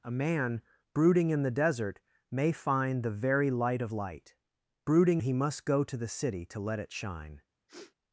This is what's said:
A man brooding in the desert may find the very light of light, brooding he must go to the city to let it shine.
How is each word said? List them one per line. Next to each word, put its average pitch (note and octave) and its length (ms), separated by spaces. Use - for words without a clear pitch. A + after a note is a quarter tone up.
A A#2+ 80
man B2+ 520
brooding E3+ 340
in D3+ 140
the B2 140
desert A#2+ 440
may C#3 200
find C3 520
the A2+ 80
very C3+ 400
light B2 320
of A2 100
light, G2 460
brooding E3 360
he C3 100
must C#3 320
go C#3+ 180
to C3+ 140
the A#2 120
city F#2+ 380
to - 140
let G#2+ 180
it G2+ 140
shine. D#2 480